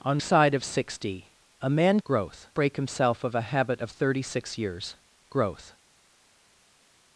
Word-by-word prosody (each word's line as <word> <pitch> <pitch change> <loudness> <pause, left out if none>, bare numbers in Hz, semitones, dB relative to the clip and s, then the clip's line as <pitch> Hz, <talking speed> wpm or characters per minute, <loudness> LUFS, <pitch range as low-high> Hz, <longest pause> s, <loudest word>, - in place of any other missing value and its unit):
On 140 +2 +1
side 150 -2 +6
of 130 - -1
sixty 100 -8 -5 0.3
a 130 - -1
man 180 +8 +5
growth 125 -9 -2
break 140 -3 +2
himself 125 -4 0
of 125 -1 -3
a 115 - +2
habit 130 0 0
of 115 -2 -6
thirty 135 -3 0
six 125 -2 -6
years' 100 -4 -6 0.3
growth. - - -2
130 Hz, 145 wpm, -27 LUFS, 115-140 Hz, 0.3 s, side